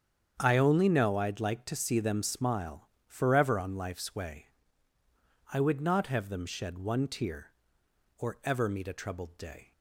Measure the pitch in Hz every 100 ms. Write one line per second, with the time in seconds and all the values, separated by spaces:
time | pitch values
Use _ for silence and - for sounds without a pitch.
0 | _ _ _ - 131 123 139 156 196 156
1 | 110 98 101 101 107 120 - 151 - 117
2 | 110 104 - - 127 110 85 73 _ _
3 | _ - 127 135 139 104 92 95 90 90
4 | - 104 87 73 - _ _ _ _ _
5 | _ _ _ _ - 135 143 139 160 190
6 | 190 127 98 95 87 - 90 87 95 120
7 | 139 - 104 73 - _ _ _ _ _
8 | _ _ 120 - 139 127 110 101 92 90
9 | - 90 87 - 85 76 - _